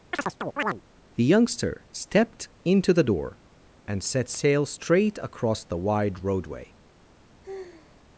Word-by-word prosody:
The 115 - +3
youngster 210 - +3
stepped 225 +3 0 0.2
into 185 +1 +5
the 170 -3 +4
door 105 -4 -2 0.5
and 100 -2 -5
set 125 +1 -1
sail 145 +3 +2
straight 190 - +1
across 110 -2 -3
the 85 - -6
wide 100 0 -1
roadway. 95 -6 -5
125 Hz, 105 wpm, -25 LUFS, -, 0.5 s, into